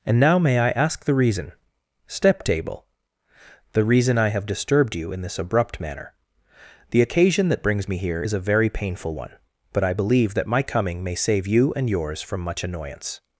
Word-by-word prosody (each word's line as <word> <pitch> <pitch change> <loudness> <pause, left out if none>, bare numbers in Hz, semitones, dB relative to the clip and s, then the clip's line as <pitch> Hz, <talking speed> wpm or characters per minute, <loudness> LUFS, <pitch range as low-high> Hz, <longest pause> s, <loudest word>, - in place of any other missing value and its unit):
And 115 +2 +2
now 155 +7 +6
may 140 -8 +3
I 120 +1 +3
ask 155 +3 -1
the 145 - +2
reason?" 125 -6 +1 0.6
step - - +2
table 80 - -3 0.9
"The 110 - +3
reason 125 +1 +4
I 110 -1 +3
have 105 -1 -4
disturbed 130 +3 +1
you 85 +2 -6
in 95 0 -7
this 90 - -7
abrupt 115 +7 -1
manner. - - -10 0.8
The 120 +1 +5
occasion 175 - +3
that - - 0
brings 105 -1 -1
me 95 -2 -3
here 85 -2 -4
is 105 +5 -3
a - - 0
very 105 +4 +2
painful 95 -6 -6
one; 65 -5 -11 0.4
but 100 - -1
I 90 -1 0
believe 105 +1 +2
that - - -1
my 120 +5 +1
coming 95 -9 -3
may 90 -1 -5
save 100 +1 0
you 120 +7 +3
and 130 -3 -2
yours 80 -7 -3
from 95 -3 -7
much 85 0 -5
annoyance." 80 -6 -8
105 Hz, 195 wpm, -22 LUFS, 90-125 Hz, 0.9 s, now